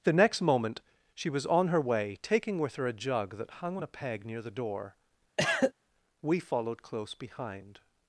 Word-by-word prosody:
The 175 - +6
next 210 +5 +7
moment 125 -8 +3 0.3
she 170 - -3
was 140 -3 -1
on 175 +2 +5
her 170 -1 +4
way, 105 -8 0
taking 215 -2 +2
with 145 -9 -1
her 130 - -1
a 125 - -1
jug 110 -3 -2
that - - -10
hung 175 +2 -4
on 190 - -5
a 155 - -5
peg 115 -8 -7
near 115 0 -7
the 120 - -9
door: 100 -6 -5 1.3
we 165 +4 +3
followed 115 -9 -2
close 110 -3 -7
behind. 100 -7 -11
125 Hz, 185 wpm, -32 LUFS, 110-170 Hz, 1.3 s, next